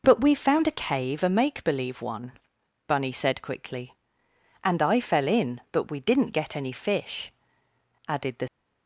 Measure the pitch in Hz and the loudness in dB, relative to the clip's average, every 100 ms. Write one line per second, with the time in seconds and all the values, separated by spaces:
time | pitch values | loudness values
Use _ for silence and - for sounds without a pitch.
0 | - 262 285 285 - 294 320 - - 135 | 6 6 6 4 2 4 2 -2 -4 -2
1 | 127 151 180 196 285 - - 135 127 127 | -2 0 2 2 2 0 -2 -2 -4 -6
2 | 120 110 123 - _ _ _ _ - 139 | -8 -8 -12 -16 _ _ _ _ -2 -2
3 | 135 123 135 131 - - - 127 123 _ | -2 -2 -2 -2 -8 -10 -8 -10 -12 _
4 | _ _ _ _ _ _ 190 175 151 240 | _ _ _ _ _ _ -2 0 2 2
5 | - 160 139 226 135 123 _ - - 143 | 2 0 2 0 0 -6 _ -4 -2 -4
6 | 165 269 - 156 139 151 131 127 - 202 | 2 2 2 -2 -4 -6 -6 -6 -2 -2
7 | - - - _ _ _ _ _ _ _ | -4 -12 -14 _ _ _ _ _ _ _
8 | - 151 135 120 127 _ _ _ | -6 -4 -4 -6 -8 _ _ _